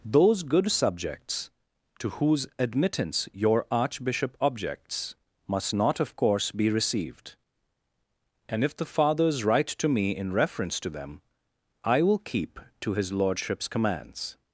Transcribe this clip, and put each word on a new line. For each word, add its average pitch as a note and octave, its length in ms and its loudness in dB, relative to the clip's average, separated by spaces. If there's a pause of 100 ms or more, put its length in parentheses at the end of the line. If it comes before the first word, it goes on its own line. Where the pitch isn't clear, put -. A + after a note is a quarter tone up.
Those F3 380 6
good F3 300 2
subjects F2 800 -2 (480)
to G#2 100 -2
whose D3 380 2 (100)
admittance B2 760 -2
your G#2+ 360 2
Archbishop B2+ 720 -2
objects G#2 720 -4 (340)
must G2 280 -2
not, G#2 260 2
of C#3+ 160 -2
course, G#2 360 0
be G#2+ 180 0
received, G#2+ 680 -4 (1120)
and A2+ 160 0
if D3 100 -2
the D#3+ 120 -6
Fathers D3+ 580 2
write A#2 320 2
to D#3 140 0
me G2+ 260 0
in F#2+ 160 -4
reference G2+ 480 -2
to F#2 100 -4
them D2 300 -10 (640)
I B2 180 2
will G3+ 180 2
keep - 400 -4 (200)
to G#2 140 -2
his F#2+ 180 -2
Lordship's G2 560 -2
commands. F#2+ 680 -4 (160)